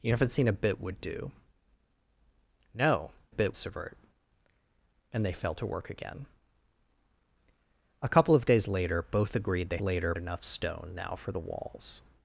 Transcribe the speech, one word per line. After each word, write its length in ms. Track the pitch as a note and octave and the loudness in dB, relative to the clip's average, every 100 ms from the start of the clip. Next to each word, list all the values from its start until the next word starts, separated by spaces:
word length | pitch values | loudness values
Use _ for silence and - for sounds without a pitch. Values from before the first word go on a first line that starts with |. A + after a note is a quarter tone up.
You 100 | A#2 | 2
haven't 180 | A2+ B2+ | 2 4
seen 180 | - A#2+ | 4 2
a 60 | |
bit 280 | G2 G#2+ - | 2 0 -2
would 180 | F#2 G2 | -6 -8
do?" 300 | E2+ - C#3 - _ _ _ _ _ _ _ _ _ _ _ _ _ | -8 -8 -10 -14 _ _ _ _ _ _ _ _ _ _ _ _ _
"No," 380 | A2 D3 G2 D#2 - _ | 0 2 2 -2 -16 _
bit 280 | - G2+ - | 0 0 0
Sivert. 420 | - - - - - _ _ _ _ _ _ _ _ _ _ | -4 -6 -12 -14 -20 _ _ _ _ _ _ _ _ _ _
And 140 | A#2 G2 | -2 0
they 60 | |
fell 220 | E2+ E2+ E2 | 0 -4 -4
to 100 | G#2 | -4
work 240 | E2 - | -6 -8
again. 360 | - - - C#3+ _ _ _ _ _ _ _ _ _ _ _ _ _ _ _ _ _ | -12 -10 -12 -16 _ _ _ _ _ _ _ _ _ _ _ _ _ _ _ _ _
A 60 | C3+ | 4
couple 260 | E3+ E3 | 4 8
of 120 | D3+ A#2 | 6 8
days 220 | A#2 G2+ | 4 4
later 340 | F#2+ F2 E2+ | 0 0 -2
both 340 | - G2+ G#2 A2+ | 0 0 2 0
agreed 340 | G2 F2+ F2+ | 0 0 0
they 80 | F2 | -2
later 340 | F#2+ F2+ F2 E2+ | 0 0 0 -2
enough 280 | F2+ E2+ | -4 -4
stone 480 | - - F2 E2 E2 | -4 -2 -4 -6 -10
now 200 | F2 F2 | -10 -8
for 180 | F#2 - | -8 -6
the 60 | F#2 | -6
walls. 640 | E2+ - - - - - - _ | -6 -8 -8 -10 -8 -8 -10 _